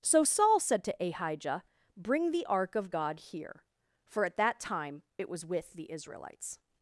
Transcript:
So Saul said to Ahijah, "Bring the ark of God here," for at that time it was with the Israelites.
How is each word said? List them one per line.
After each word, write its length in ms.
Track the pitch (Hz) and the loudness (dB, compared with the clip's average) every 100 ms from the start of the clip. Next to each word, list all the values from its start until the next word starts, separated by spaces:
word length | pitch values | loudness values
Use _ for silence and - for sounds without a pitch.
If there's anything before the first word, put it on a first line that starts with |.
So 200 | - 320 | 6 6
Saul 380 | 294 - 427 427 | 6 4 6 6
said 240 | - 214 208 | 4 0 0
to 100 | - | -4
Ahijah, 640 | 180 - 165 156 147 156 _ _ _ - | -4 -2 -4 -4 -4 -4 _ _ _ -12
"Bring 340 | 175 294 339 | 0 2 2
the 140 | 339 - | 0 0
ark 300 | 190 190 220 | 0 2 -2
of 160 | 190 | -2
God 280 | 165 151 156 | -2 -2 -4
here," 440 | - 160 - - _ _ _ _ | -10 -12 -12 -16 _ _ _ _
for 220 | _ 214 180 | _ -2 0
at 120 | - | 2
that 220 | 220 233 | 2 2
time 420 | - 180 147 147 _ - | -4 -4 -4 -10 _ -10
it 100 | 190 | -8
was 160 | 175 | -8
with 300 | 165 175 - | -4 -4 -4
the 160 | 165 - | -14 -12
Israelites. 680 | 160 - - - - - - _ _ | -12 -12 -14 -16 -14 -14 -14 _ _